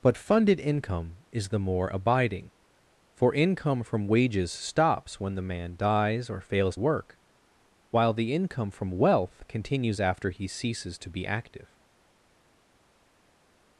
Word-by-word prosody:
But 125 -2 +5
funded 210 -2 +5
income 95 - -3
is 110 -5 -4
the 110 - 0
more 95 -1 -1
abiding, 105 +2 +1 0.6
for 125 0 +3
income 150 -5 +2
from 110 -2 -3
wages 110 -5 +3
stops - - +1
when 95 0 -4
the 95 - -5
man 90 -1 -7
dies 105 +4 +1
or 100 -4 -8
fails 95 -1 0
work, - - -2 0.7
while 115 -1 +4
the 115 +3 -1
income 145 - -2
from 100 0 -7
wealth 90 0 +2
continues 110 -1 -2
after 95 +1 0
he 95 +1 -8
ceases 95 -4 -5
to 95 - -13
be 90 +1 -7
active. 105 +4 -7
105 Hz, 135 wpm, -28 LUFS, 95-120 Hz, 0.7 s, But